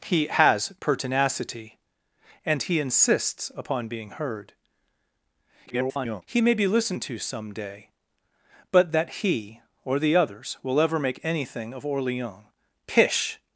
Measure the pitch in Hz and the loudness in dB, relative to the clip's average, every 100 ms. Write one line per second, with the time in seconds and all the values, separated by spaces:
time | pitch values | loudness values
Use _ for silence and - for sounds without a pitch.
0 | - 170 147 - 151 107 - - - 135 | 0 0 2 6 6 6 -2 -4 -2 0
1 | 127 131 139 - 135 117 110 _ _ _ | 0 2 2 0 -6 -8 -14 _ _ _
2 | _ _ _ - - 151 - 165 139 - | _ _ _ -12 -4 -2 0 -2 2 4
3 | - 165 - - - - - 131 113 113 | 4 4 0 -6 -12 -10 -4 -4 -4 -8
4 | 107 - 147 107 101 _ _ _ _ _ | -10 -6 -6 -6 -10 _ _ _ _ _
5 | _ _ _ _ _ _ - 123 131 139 | _ _ _ _ _ _ -6 -2 -2 -4
6 | 123 104 - 240 233 214 196 226 226 127 | -6 -8 -4 0 2 2 2 2 0 -6
7 | - 113 - 120 107 104 101 101 - _ | -6 -8 -6 -8 -8 -8 -10 -12 -20 _
8 | _ _ _ _ _ - _ 185 175 156 | _ _ _ _ _ -20 _ 4 6 0
9 | - - 202 127 104 113 _ _ 135 139 | -2 -2 0 0 -2 -18 _ _ -2 0
10 | 151 175 139 101 127 - 131 135 156 160 | 4 4 2 -4 -12 -8 0 2 2 2
11 | 135 127 160 165 131 127 113 131 147 139 | -2 -2 -4 -4 -4 -8 -10 -8 -4 -2
12 | 127 123 117 95 107 _ _ _ - - | -2 -2 -6 -10 -20 _ _ _ 0 4
13 | 190 - - - _ | 4 2 -4 -10 _